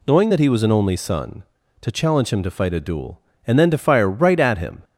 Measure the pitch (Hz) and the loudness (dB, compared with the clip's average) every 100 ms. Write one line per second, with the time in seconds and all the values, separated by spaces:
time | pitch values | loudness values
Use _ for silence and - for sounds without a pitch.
0 | - 151 220 180 143 117 110 110 101 90 | 2 2 4 2 2 2 2 2 2 -2
1 | - 85 60 - - _ _ _ - - | -4 -6 -6 -14 -20 _ _ _ -8 -4
2 | 160 151 120 107 92 - 92 85 71 80 | 0 0 0 -2 -4 -4 -4 -4 -6 -8
3 | 64 - _ _ - 123 170 156 - 131 | -8 -16 _ _ 0 2 2 2 2 2
4 | 98 101 180 175 131 101 71 60 _ | 2 2 2 2 0 0 -6 -10 _